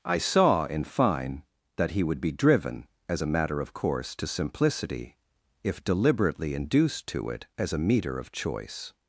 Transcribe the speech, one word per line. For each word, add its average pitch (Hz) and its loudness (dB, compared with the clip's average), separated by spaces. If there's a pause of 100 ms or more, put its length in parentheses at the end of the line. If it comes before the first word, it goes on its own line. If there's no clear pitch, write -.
I 87 0
saw, 151 4
in 76 -2
fine, 69 0 (340)
that 82 0
he 92 0
would 78 0
be 80 0
driven, 69 2 (200)
as 80 -2
a 76 -2
matter 78 0
of 67 -6
course, - -2
to - -6
simplicity, 76 -4 (460)
if 98 -4
deliberately 92 2
induced 98 0
to 57 -4
it 58 -10 (120)
as 90 -2
a 80 -2
meter 85 0
of 64 -10
choice. - -8 (140)